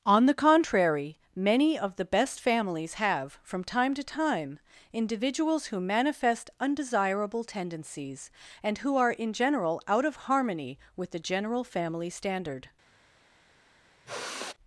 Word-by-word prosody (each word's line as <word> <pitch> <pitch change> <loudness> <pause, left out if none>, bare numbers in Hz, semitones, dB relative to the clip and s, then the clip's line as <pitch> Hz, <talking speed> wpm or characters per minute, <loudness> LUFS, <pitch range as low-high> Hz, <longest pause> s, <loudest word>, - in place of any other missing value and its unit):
On 210 +4 +8
the 285 - +7
contrary, 190 - +4 0.2
many 245 +11 +4
of 200 -4 -4
the 190 - -3
best 210 +9 +1
families 185 -10 0
have, 185 -10 -1
from 185 -1 -6
time 250 +7 +1
to 285 +1 -5
time, 280 - -2 0.3
individuals 265 +8 -1
who 205 - -5
manifest 235 +6 +1
undesirable 230 -6 0
tendencies, 155 -9 -9 0.3
and 210 0 -1
who 275 0 0
are 245 -2 +5
in 225 -1 -4
general 245 - +1
out 210 +8 +3
of 310 - -1
harmony 190 - 0 0.2
with 180 0 -7
the 175 - -6
general 205 +9 -2
family 170 -5 -4
standard. 175 -10 -6
210 Hz, 125 wpm, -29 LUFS, 175-255 Hz, 0.3 s, On